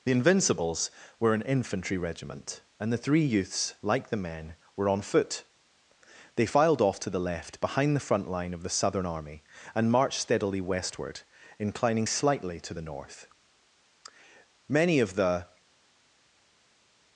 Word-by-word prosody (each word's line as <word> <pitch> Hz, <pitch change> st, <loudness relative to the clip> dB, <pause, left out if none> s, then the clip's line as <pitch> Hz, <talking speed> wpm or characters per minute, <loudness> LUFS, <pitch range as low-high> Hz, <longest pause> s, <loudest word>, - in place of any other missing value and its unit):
The 130 Hz, -, +1 dB
Invincibles 125 Hz, -, +4 dB, 0.3 s
were 110 Hz, -1 st, +4 dB
an 110 Hz, -, -2 dB
infantry 105 Hz, -8 st, -1 dB
regiment 85 Hz, -2 st, -8 dB, 0.2 s
and 105 Hz, +3 st, -2 dB
the 120 Hz, -, +1 dB
three 145 Hz, +7 st, +3 dB
youths, 100 Hz, -9 st, 0 dB
like -, -, 0 dB
the 115 Hz, -, -2 dB
men, 80 Hz, -3 st, -9 dB, 0.2 s
were 100 Hz, 0 st, +1 dB
on 100 Hz, +1 st, +1 dB
foot. 100 Hz, -, +1 dB, 0.9 s
They 115 Hz, -2 st, +3 dB
filed 145 Hz, +2 st, +5 dB
off 95 Hz, -1 st, +3 dB
to -, -, -4 dB
the 95 Hz, -, -2 dB
left 85 Hz, -2 st, -6 dB
behind 145 Hz, +2 st, +1 dB
the 135 Hz, -, -2 dB
front 100 Hz, -3 st, 0 dB
line 90 Hz, -1 st, -4 dB
of 85 Hz, +1 st, -11 dB
the 90 Hz, -, -6 dB
Southern 100 Hz, -2 st, +1 dB
army, 80 Hz, -2 st, -8 dB, 0.3 s
and 115 Hz, +1 st, +3 dB
marched 130 Hz, +1 st, +3 dB
steadily 100 Hz, -3 st, 0 dB
westward, 95 Hz, 0 st, -4 dB, 0.4 s
inclining 110 Hz, +1 st, 0 dB
slightly 110 Hz, -, +1 dB
to -, -, -10 dB
the 85 Hz, -, -9 dB
north. 80 Hz, -2 st, -12 dB, 1.4 s
Many 155 Hz, +3 st, +4 dB
of 110 Hz, -6 st, +2 dB
the 90 Hz, -1 st, 0 dB
100 Hz, 145 wpm, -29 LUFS, 90-125 Hz, 1.4 s, filed